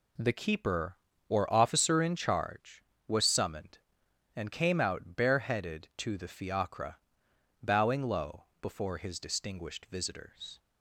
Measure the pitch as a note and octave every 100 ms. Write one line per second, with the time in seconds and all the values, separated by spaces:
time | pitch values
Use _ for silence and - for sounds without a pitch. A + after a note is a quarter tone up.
0 | _ - A#2 - - G#3 - E2+ E2 -
1 | _ _ _ G#2+ G2 A2 A#2 D3+ - D#3+
2 | E3 F3 - F2+ E2 - - - _ _
3 | - A2 - - F#2 D#2 - - _ _
4 | _ _ _ - G#2 - E3+ F3 A2 F2+
5 | F2 F2 B2 C3+ - A2+ F2+ D#2+ - -
6 | A#2+ G2 F2 - F#2 F#2+ F2+ - C#2+ -
7 | _ _ _ _ _ _ G#2 G#2 A2 C#3
8 | C3 F#2 D2 - _ _ G#2 - G2 F2+
9 | G2 F2 F#2 - G#2 F#2 E2 - - F#2
10 | - - - - - - _ _